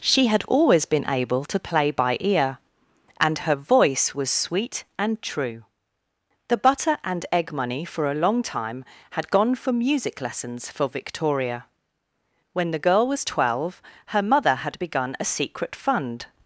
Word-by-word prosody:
She 265 Hz, -2 st, +6 dB
had 215 Hz, -1 st, +2 dB
always 260 Hz, -, +5 dB
been 150 Hz, -2 st, +1 dB
able 130 Hz, -1 st, 0 dB
to 195 Hz, +6 st, -3 dB
play 155 Hz, -5 st, +1 dB
by 125 Hz, -3 st, +1 dB
ear, 140 Hz, -10 st, +2 dB, 0.6 s
and 155 Hz, -1 st, +3 dB
her 155 Hz, -, +2 dB
voice 140 Hz, -, +4 dB
was 140 Hz, -2 st, -2 dB
sweet 200 Hz, +9 st, -1 dB
and 215 Hz, +2 st, -1 dB
true. 120 Hz, -, -5 dB, 0.8 s
The 240 Hz, -, +2 dB
butter 275 Hz, +5 st, +3 dB
and 180 Hz, -2 st, -4 dB
egg 170 Hz, -1 st, +1 dB
money 130 Hz, +1 st, -4 dB
for 155 Hz, -4 st, -2 dB
a 145 Hz, +1 st, -2 dB
long 210 Hz, +9 st, +3 dB
time 125 Hz, -, -6 dB, 0.3 s
had 160 Hz, 0 st, -5 dB
gone 215 Hz, +6 st, +3 dB
for 255 Hz, +1 st, -2 dB
music 245 Hz, -, 0 dB
lessons 120 Hz, -1 st, -6 dB
for 145 Hz, -, -1 dB
Victoria. 130 Hz, -3 st, -3 dB, 0.9 s
When 175 Hz, -2 st, -1 dB
the 160 Hz, 0 st, -4 dB
girl 205 Hz, +8 st, +5 dB
was 280 Hz, 0 st, -2 dB
twelve, 150 Hz, +10 st, -1 dB, 0.2 s
her 205 Hz, -1 st, +1 dB
mother 265 Hz, -, +4 dB
had 150 Hz, +6 st, -7 dB
begun 135 Hz, -8 st, -3 dB
a -, -, -4 dB
secret -, -, -3 dB
fund. 130 Hz, -, -2 dB
160 Hz, 160 wpm, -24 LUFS, 135-215 Hz, 0.9 s, She